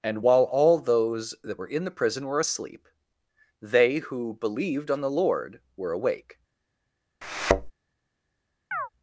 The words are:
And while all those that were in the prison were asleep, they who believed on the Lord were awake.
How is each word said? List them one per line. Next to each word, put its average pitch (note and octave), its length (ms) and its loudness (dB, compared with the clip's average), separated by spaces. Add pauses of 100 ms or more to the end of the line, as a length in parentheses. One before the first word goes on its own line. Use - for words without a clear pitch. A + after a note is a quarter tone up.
And A2 200 -4
while B2 240 6
all D3+ 340 4
those A2+ 640 0
that G2+ 160 -8
were F#2 100 -10
in D#3+ 180 -4
the F3+ 60 -8
prison C3 360 -2
were C#3+ 140 0
asleep, - 480 -6 (760)
they B2 380 4
who A#2+ 340 -6
believed C3+ 580 -4
on C#3+ 100 -2
the C#3 80 -4
Lord A2 520 -2 (140)
were F2+ 160 -6
awake. G#2 460 -4 (2750)